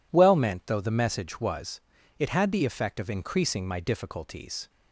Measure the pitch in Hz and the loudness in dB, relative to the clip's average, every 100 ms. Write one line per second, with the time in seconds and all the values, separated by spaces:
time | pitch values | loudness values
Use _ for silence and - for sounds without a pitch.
0 | _ 160 185 180 117 95 - 107 104 113 | _ 6 8 8 2 -2 -4 -2 0 2
1 | 120 - 85 - 110 80 - - _ _ | 0 -2 -8 -4 -4 -4 -10 -16 _ _
2 | _ _ 147 170 202 196 131 - 107 - | _ _ -2 0 0 0 -2 -2 -4 -4
3 | 104 98 - 185 175 104 92 90 87 113 | -6 -6 -2 0 0 -2 -4 -4 -4 -4
4 | 95 85 78 - - - - _ _ | -6 -10 -10 -14 -12 -12 -14 _ _